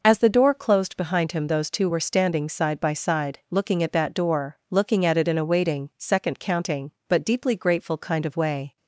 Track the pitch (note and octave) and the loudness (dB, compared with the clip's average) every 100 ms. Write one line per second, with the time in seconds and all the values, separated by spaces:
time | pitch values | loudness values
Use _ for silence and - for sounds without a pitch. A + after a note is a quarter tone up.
0 | A3 A3 A3+ A#3 C#4 C4+ - G3 F#3+ - | 4 4 4 6 4 2 2 2 2 -6
1 | D#3+ F3+ E3 D#3+ D3+ D#3 D#3 - F#3 E3+ | -2 0 0 -2 -2 -2 -2 -2 0 0
2 | - F#3 F#3 E3 D3+ - D#3 D3+ D#3 D3+ | 0 0 0 0 -4 -2 -2 0 -2 -2
3 | - D#3+ C#3+ - _ F3+ G3 F3+ E3 E3 | -2 -2 -2 -8 _ -4 0 -2 0 0
4 | D#3 - F3 D#3 C#3 - _ F#3 G#3 G3+ | -2 -2 0 0 -2 -12 _ -2 2 2
5 | F3 E3 D#3+ D#3+ D#3 F3 F3 C#3+ C#3 _ | 2 2 2 0 0 0 0 -4 -8 _
6 | - F#3+ E3+ C#3 - E3+ E3+ C#3+ C#3 _ | -2 -2 -2 -6 -4 -4 -2 -6 -8 _
7 | _ E3+ D3+ B3 C4+ A3 F3+ E3+ - D#3+ | _ 0 0 -2 0 0 0 0 -2 -8
8 | - D#3+ D#3 E3 D#3 C#3+ C3+ _ | -2 -2 -2 -2 -2 -2 -8 _